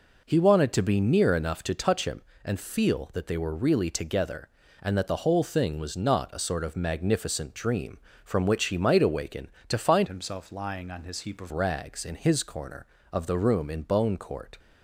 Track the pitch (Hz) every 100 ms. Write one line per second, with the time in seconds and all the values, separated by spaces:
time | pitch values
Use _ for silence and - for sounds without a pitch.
0 | _ _ _ 160 190 202 139 - 101 101
1 | 101 185 160 85 80 80 - 92 - 185
2 | - 62 _ - - 101 - - 214 69
3 | 69 87 - 85 80 78 131 135 87 -
4 | 80 101 82 52 - _ _ - - 101
5 | - - 165 180 233 160 104 76 78 90
6 | 120 110 65 - - 85 80 90 85 80
7 | 92 110 - - 73 - 110 113 69 -
8 | - - - 98 92 110 - 90 101 185
9 | 113 76 71 76 67 - - 120 - 180
10 | 196 92 - 95 - 98 101 95 90 90
11 | 87 90 107 98 90 78 92 76 - -
12 | 82 85 151 147 - - 71 - - _
13 | _ 95 85 90 110 101 73 80 78 101
14 | 113 92 - 67 - - _ _